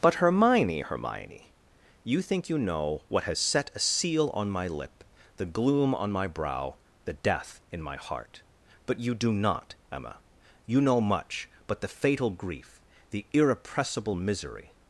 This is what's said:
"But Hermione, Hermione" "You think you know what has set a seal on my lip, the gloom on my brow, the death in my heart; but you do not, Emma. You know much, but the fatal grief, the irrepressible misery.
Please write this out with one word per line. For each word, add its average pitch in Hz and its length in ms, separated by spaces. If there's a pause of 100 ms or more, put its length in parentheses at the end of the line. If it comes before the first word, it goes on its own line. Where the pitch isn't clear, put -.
"But 165 140
Hermione, 180 640
Hermione" 55 720 (500)
"You 143 200
think 185 260
you 160 100
know 78 500
what - 160
has 85 140
set - 360
a - 40
seal 156 540
on 104 180
my 92 160
lip, 73 380 (320)
the 101 80
gloom 131 500
on 101 160
my 98 160
brow, 71 500 (280)
the - 80
death - 520 (100)
in 85 100
my 71 140
heart; - 480 (420)
but - 140
you 120 160
do 110 180
not, 101 400 (180)
Emma. 62 280 (480)
You 127 140
know 127 200
much, - 480 (160)
but - 160
the 98 60
fatal 135 420
grief, 90 500 (300)
the 104 240
irrepressible 131 800
misery. 87 600 (160)